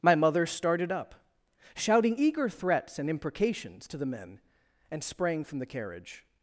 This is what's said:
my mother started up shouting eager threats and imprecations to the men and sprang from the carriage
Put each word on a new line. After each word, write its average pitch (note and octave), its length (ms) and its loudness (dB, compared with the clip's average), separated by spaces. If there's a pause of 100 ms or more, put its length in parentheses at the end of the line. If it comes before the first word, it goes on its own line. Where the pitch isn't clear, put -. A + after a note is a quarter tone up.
my F3 140 8
mother D#3+ 300 4
started E3+ 460 -2
up E3+ 240 -8 (600)
shouting A3+ 420 4
eager D4+ 320 2
threats F3+ 500 -2
and D3 100 -2
imprecations D#3 800 -4
to D#3 80 -10
the C#3+ 80 -4
men G2+ 340 -8 (500)
and D#3 140 -8
sprang E3 400 -4
from C#3+ 160 -8
the B2+ 60 -4
carriage F#2+ 600 -10 (180)